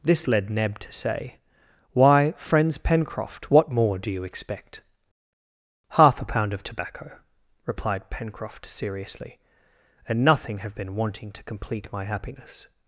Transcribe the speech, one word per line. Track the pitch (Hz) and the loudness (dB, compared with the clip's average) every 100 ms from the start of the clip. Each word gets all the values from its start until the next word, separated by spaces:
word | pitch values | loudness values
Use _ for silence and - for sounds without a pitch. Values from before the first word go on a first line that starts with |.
This | 147 165 - | 2 2 2
led | 110 98 | 0 0
Neb | 110 107 107 | -2 -2 -4
to | - | -8
say, | - 113 - 131 - _ _ _ _ _ | -4 -4 -4 -8 -16 _ _ _ _ _
"Why, | 127 135 143 147 | 6 8 8 4
friends | - - 156 160 151 | -2 2 4 4 0
Pencroft, | - 165 156 - - - - | 2 2 2 -6 -8 -12 4
what | 143 165 | 4 6
more | 120 113 92 | 2 2 0
do | 104 | -4
you | 92 | -6
expect?" | 92 - - 101 _ - _ _ _ _ _ _ _ _ _ _ _ | -6 -8 -6 -10 _ -20 _ _ _ _ _ _ _ _ _ _ _
"Half | - 151 - | 6 6 6
a | |
pound | - 117 104 | -4 -2 -2
of | 101 | -4
tobacco," | - 110 87 - - - _ _ _ _ | -8 -10 -10 -12 -18 -20 _ _ _ _
replied | - - 110 98 - | -8 -6 -4 -4 -6
Pencroft | - 113 - 110 - | -10 -10 -10 -14 -10
seriously, | - - 104 98 98 - - - _ _ _ _ _ _ - | -6 -4 -4 -6 -8 -8 -10 -16 _ _ _ _ _ _ -4
"and | 117 | 2
nothing | 139 147 - 101 | 4 4 0 -8
have | 104 | -8
been | 101 95 | -8 -8
wanting | 101 110 101 107 | -4 -4 -6 -14
to | - | -14
complete | - 107 - 113 - | -12 -10 -6 -8 -8
my | 101 | -8
happiness!" | 98 107 - 135 - - - _ | -6 -6 -8 -12 -16 -16 -16 _